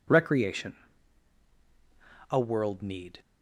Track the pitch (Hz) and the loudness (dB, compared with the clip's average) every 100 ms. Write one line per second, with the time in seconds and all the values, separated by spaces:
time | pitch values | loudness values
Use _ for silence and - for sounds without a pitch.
0 | - 156 165 139 98 - 101 - - _ | 6 4 4 0 0 -4 -10 -14 -20 _
1 | _ _ _ _ _ _ _ _ _ _ | _ _ _ _ _ _ _ _ _ _
2 | - - - 139 117 110 107 95 98 95 | -20 -20 -2 0 0 0 -2 -4 -8 -8
3 | 87 - _ _ | -12 -18 _ _